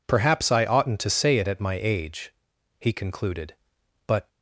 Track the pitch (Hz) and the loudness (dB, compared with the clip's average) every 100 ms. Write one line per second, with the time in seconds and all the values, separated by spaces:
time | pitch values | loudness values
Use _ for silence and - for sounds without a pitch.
0 | - 113 131 160 - 117 107 127 135 107 | 2 2 4 2 2 2 4 2 2 -2
1 | 104 - 147 127 98 98 98 95 107 101 | -2 0 2 2 0 -2 -4 -2 0 -2
2 | 78 80 - _ _ _ _ _ 117 - | -4 -10 -16 _ _ _ _ _ -2 -2
3 | 95 - 104 85 78 - _ _ _ _ | -6 -4 -6 -4 -10 -16 _ _ _ _
4 | - 107 - _ | -2 -2 -2 _